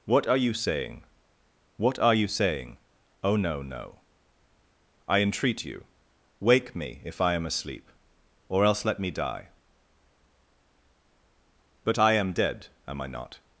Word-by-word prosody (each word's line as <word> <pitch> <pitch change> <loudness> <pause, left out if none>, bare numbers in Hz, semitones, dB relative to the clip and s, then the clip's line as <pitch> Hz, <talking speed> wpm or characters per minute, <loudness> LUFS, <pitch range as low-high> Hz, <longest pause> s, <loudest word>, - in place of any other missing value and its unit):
"What - - +3
are 130 - +5
you 125 -3 +1
saying? 115 +1 -3 0.7
What 125 +5 +1
are 115 -1 +6
you 105 -1 +2
saying?... 75 - -1 0.5
Oh, 100 +2 +3
no, 85 -9 -1
no!... 65 -2 -11 1.1
I 100 - +4
entreat 105 +4 +1
you!... - - -11 0.5
Wake 125 +4 +4
me, - - -8
if - - -8
I 90 -1 +3
am 85 -1 -3
asleep... 80 - -5 0.6
or 95 +2 +3
else 105 0 +3
let 110 -2 0
me 95 -2 -3
die!... - - -5 2.3
But 115 0 0
I 110 +1 +7
am 100 -4 +1
dead, - - -1 0.2
am 70 +1 -8
I 65 - -6
not? 65 -2 -12
100 Hz, 140 wpm, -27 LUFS, 85-110 Hz, 2.3 s, I